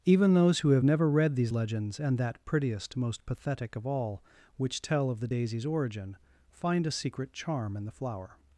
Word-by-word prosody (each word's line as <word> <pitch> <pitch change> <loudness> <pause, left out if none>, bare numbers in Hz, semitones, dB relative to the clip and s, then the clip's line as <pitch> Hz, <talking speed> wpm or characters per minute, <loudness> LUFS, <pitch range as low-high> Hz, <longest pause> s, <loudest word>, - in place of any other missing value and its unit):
Even 190 +1 +7
those 175 -1 +6
who 150 - +3
have 135 -1 +6
never 155 +2 +5
read 155 -1 +4
these 120 -2 0
legends 110 -3 -3
and 135 -4 0
that 120 -2 -4
prettiest, 130 - -2
most 120 -5 -3
pathetic 125 -2 -6
of 115 - -7
all 120 -8 -3 0.3
which 130 -2 -3
tell 145 -4 +1
of 120 -3 -5
the 125 - -4
daisy's 120 0 -3
origin, 110 -11 -3 0.3
find 175 - -1
a - - 0
secret 135 -1 -4
charm 120 - -5
in 105 - -7
the 110 - -9
flower. 110 -9 -9
130 Hz, 195 wpm, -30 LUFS, 115-150 Hz, 0.3 s, Even